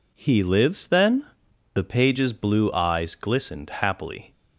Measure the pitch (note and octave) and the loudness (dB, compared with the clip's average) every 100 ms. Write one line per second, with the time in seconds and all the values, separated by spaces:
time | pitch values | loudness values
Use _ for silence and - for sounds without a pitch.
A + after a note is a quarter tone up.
0 | _ _ - A2+ F2+ F#2+ C3+ G3 - F3+ | _ _ 0 2 4 4 2 0 0 2
1 | G3+ C4 - _ _ _ _ - F#2 B2 | 2 0 -4 _ _ _ _ -6 -4 2
2 | C3 C3+ C3 A2 G#2 G#2+ G#2+ F2+ E2+ E2+ | 2 2 -2 -2 0 2 2 0 0 -2
3 | E2+ - G#2 B2+ - D2+ D2 - G2+ F#2+ | -4 -8 -4 -2 -4 -10 -12 -4 -4 -4
4 | D2+ G1+ - _ _ | -10 -12 -16 _ _